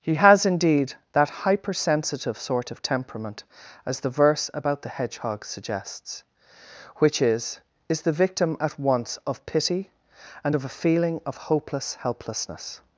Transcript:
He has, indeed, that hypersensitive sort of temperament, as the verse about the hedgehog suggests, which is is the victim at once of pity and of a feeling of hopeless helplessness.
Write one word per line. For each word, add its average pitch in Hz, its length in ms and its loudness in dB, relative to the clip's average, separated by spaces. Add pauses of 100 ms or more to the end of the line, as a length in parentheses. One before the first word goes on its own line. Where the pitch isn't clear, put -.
He 160 140 0
has, 202 320 8
indeed, 160 480 2 (180)
that 147 160 4
hypersensitive 156 1080 -2
sort 123 340 -4
of - 100 -12
temperament, 113 640 -4 (420)
as 135 140 -4
the 139 100 -4
verse 147 420 4
about 143 300 -4
the - 80 -10
hedgehog 113 560 -6
suggests, - 800 -10 (720)
which - 240 2
is 117 380 0 (300)
is 160 140 -2
the 165 100 0
victim 175 480 0
at 151 180 -4
once 131 480 0
of - 200 -6
pity 180 440 -2 (540)
and 151 120 2
of 135 100 -2
a 131 100 -12
feeling 170 520 2
of 131 100 -6
hopeless - 600 -2
helplessness. - 840 -8 (180)